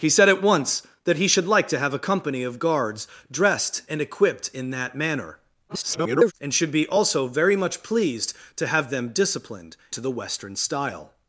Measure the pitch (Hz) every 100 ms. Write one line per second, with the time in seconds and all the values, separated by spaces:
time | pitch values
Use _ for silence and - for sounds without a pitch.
0 | 160 175 196 185 196 180 123 - - _
1 | - 160 196 - 175 208 160 135 139 139
2 | - 196 151 131 127 120 165 151 113 107
3 | - - _ 135 202 131 - - - 156
4 | 147 - 190 123 - 131 127 131 127 135
5 | 160 143 82 - _ _ _ - - -
6 | 170 131 220 - 143 - 160 151 156 196
7 | 208 147 131 131 180 202 180 - - 226
8 | 180 113 - - - - 139 156 135 131
9 | 120 117 190 131 - 101 82 - _ -
10 | 127 120 98 - 101 98 - 143 139 85
11 | 78 _